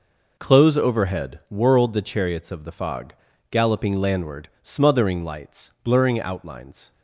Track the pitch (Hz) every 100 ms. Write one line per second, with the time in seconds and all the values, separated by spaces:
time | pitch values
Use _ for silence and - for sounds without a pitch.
0 | _ _ _ _ - 135 156 147 123 113
1 | 95 92 67 - _ 101 123 131 120 107
2 | 95 107 90 85 - 82 78 - 85 65
3 | 62 _ _ _ _ 113 117 107 101 98
4 | 98 95 80 71 - _ - - 147 127
5 | 101 90 82 76 - - - _ 117 127
6 | 131 117 - 92 82 64 64 - - _